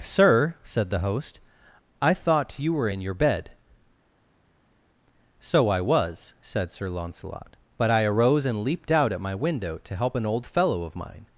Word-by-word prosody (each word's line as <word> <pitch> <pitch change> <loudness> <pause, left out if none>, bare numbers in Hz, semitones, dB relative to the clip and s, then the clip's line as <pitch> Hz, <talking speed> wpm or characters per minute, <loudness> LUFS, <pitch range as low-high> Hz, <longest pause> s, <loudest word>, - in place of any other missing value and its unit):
"Sir," 165 -5 +5
said 110 -5 -2
the 100 -2 -2
host, 100 +1 -4 0.6
"I 165 +6 +5
thought 160 -7 0
you 155 +4 -1
were 140 -9 0
in 100 -1 -4
your 95 0 -5
bed." - - 0 1.9
"So - - +3
I 95 -2 +2
was," 90 - 0
said 90 -1 -5
Sir 95 - -6
Launcelot, 85 -1 -10 0.2
"but 115 - +1
I 110 -1 +4
arose 120 +7 +3
and 115 -5 -1
leaped 150 +7 -3
out 155 -3 +4
at 90 - -6
my 95 0 -5
window 110 - -3
to 100 - -10
help 125 +6 -2
an 120 -3 -1
old 115 +3 -2
fellow 175 - +1
of 80 - -13
mine." - - -13
115 Hz, 175 wpm, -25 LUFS, 95-145 Hz, 1.9 s, Sir